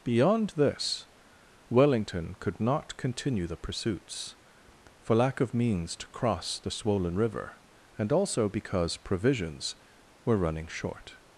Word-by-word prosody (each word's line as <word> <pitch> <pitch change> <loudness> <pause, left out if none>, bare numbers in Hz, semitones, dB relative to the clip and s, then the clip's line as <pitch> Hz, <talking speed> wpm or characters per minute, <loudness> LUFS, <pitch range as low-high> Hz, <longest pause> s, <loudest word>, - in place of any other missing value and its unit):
Beyond 185 - +4
this 145 -3 +2 0.6
Wellington 105 - +4
could - - -4
not 130 +8 0
continue 125 - -2
the 85 0 -6
pursuits - - -5 0.7
for 115 - +2
lack 130 +4 +3
of 125 -6 +1
means 110 -9 0
to - - -10
cross - - -1
the - - -6
swollen 100 -6 0
river 115 0 -1 0.4
and 110 -1 0
also 180 - +3
because 90 -4 -1
provisions 90 - -1 0.5
were 115 -2 +4
running 80 -3 -2
short. - - -8
110 Hz, 125 wpm, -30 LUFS, 90-130 Hz, 0.7 s, Beyond